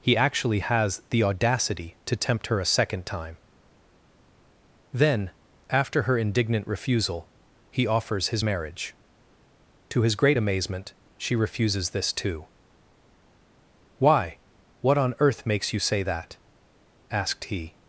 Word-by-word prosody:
He 125 - +4
actually 120 -6 +2
has 105 -2 0
the 115 -3 +3
audacity 100 -5 0
to - - 0
tempt - - -1
her - - 0
a - - -4
second 90 - +2
time; 80 -4 -8 1.6
then, 125 -9 +2 0.4
after 135 0 +2
her 130 -1 +2
indignant 110 -1 0
refusal, 105 -5 -1 0.4
he 125 -2 0
offers 110 -4 0
his 110 -2 -1
marriage. 90 -8 -3 0.9
To 120 - +1
his 115 -1 +4
great 140 +3 +5
amazement 95 -3 -2 0.2
she 120 - -1
refuses 105 -4 0
this - - 0
too. 80 0 -4 1.5
"Why, - - +4 0.4
what 140 +3 +4
on 125 -3 +1
earth 140 -5 +3
makes 105 -2 0
you 105 - -1
say 100 0 +2
that?" 90 -4 -6 0.7
asked - - -2
he.... 80 -4 -8
110 Hz, 130 wpm, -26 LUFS, 95-120 Hz, 1.6 s, great